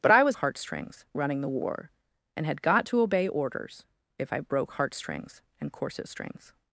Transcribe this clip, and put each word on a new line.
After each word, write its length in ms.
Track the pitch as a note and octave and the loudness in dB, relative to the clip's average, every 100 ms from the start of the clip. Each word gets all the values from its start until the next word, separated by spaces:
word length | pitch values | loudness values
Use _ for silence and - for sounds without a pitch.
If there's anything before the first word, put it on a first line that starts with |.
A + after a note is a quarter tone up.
But 100 | F3+ | 8
I 120 | A3+ | 8
was 140 | C#4+ G#3+ | 6 2
heartstrings 680 | C#3+ - - D3+ - - _ C#3+ | -2 -4 -8 -8 -8 -14 _ -4
running 260 | C#3+ C#3 | -2 -2
the 60 | C#3 | -2
war, 420 | C3 - - - _ _ _ _ - | -2 -2 -6 -10 _ _ _ _ -4
and 100 | D#3 | -4
had 160 | D3 | 0
got 240 | D#3+ G#3 A#3 | 4 4 4
to 160 | A#3+ | 2
obey 260 | A3+ F#3+ F#3 | 4 2 0
orders, 580 | - C3+ - - - _ _ _ - | 0 -2 -4 -10 -16 _ _ _ -8
if 140 | C#3 | -4
I 80 | B2+ | -4
broke 320 | D#3 C3+ - | -2 -2 -2
heartstrings 720 | - C#3 - - C#2+ - - _ _ | -2 -4 -2 -8 -8 -10 -20 _ _
and 120 | D3 | -10
corset 360 | - - - - | -6 -6 -6 -10
strings. 460 | - - - - _ _ | -10 -12 -12 -20 _ _